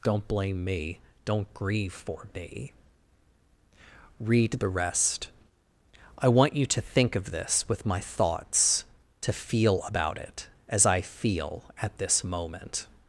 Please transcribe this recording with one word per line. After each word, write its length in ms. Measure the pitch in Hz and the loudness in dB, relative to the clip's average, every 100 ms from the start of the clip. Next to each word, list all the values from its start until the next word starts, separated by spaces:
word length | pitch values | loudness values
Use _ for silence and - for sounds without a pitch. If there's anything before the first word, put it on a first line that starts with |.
"Don't 240 | 110 104 101 | 2 0 0
blame 360 | 104 98 92 | 0 0 -2
me; 360 | 90 92 78 87 - _ | -2 -2 -4 -8 -16 _
don't 280 | - 107 98 | -2 -2 -2
grieve 400 | - 98 107 95 | -6 -2 -2 -2
for 340 | - - 82 104 | -8 -10 -10 -12
me. 400 | 92 85 - 135 - _ _ _ _ _ _ _ _ _ _ - - - - | -14 -12 -12 -12 -14 _ _ _ _ _ _ _ _ _ _ -20 -20 -20 -8
Read 320 | 110 117 113 | 4 4 4
the 160 | - 101 | 0 0
rest. 640 | 92 87 - - - - - _ _ _ _ _ - - - | 0 0 0 0 -2 -10 -16 _ _ _ _ _ -20 -20 0
I 100 | 131 | 4
want 280 | 120 143 | 6 6
you 100 | 147 131 | 2 0
to 140 | - | -2
think 360 | - - 123 101 | 2 2 4 0
of 160 | 95 | -4
this 340 | 80 - - - | -6 -2 -2 0
with 180 | 110 107 | -2 0
my 140 | 92 | -2
thoughts 840 | - - 90 80 - - - - - - _ _ | -4 0 0 0 -2 0 2 0 -4 -20 _ _
to 100 | - | -4
feel 520 | - - 113 110 92 | -4 -2 4 4 2
about 340 | - 87 78 - | 0 -2 -2 -4
it 300 | - - - - - | -12 -14 -18 -20 -4
as 180 | 107 110 | 4 4
I 160 | 92 | 4
feel 600 | - - 117 87 76 - - - | 0 -2 0 0 -4 -8 -14 -8
at 160 | 107 - | -8 -6
this 260 | 95 - | 0 0
moment. 600 | 92 87 82 82 - - - - | 0 -4 -6 -8 -10 -10 -10 -20